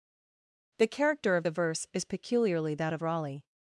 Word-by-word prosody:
The 225 - +7
character 280 -5 +2
of 170 - +1
the 175 - 0
verse 165 -1 -1
is 185 -2 -2
peculiarly 185 -6 0
that 160 +1 -2
of 160 0 -4
Raleigh. 155 -4 -3
170 Hz, 165 wpm, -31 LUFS, 160-220 Hz, -, The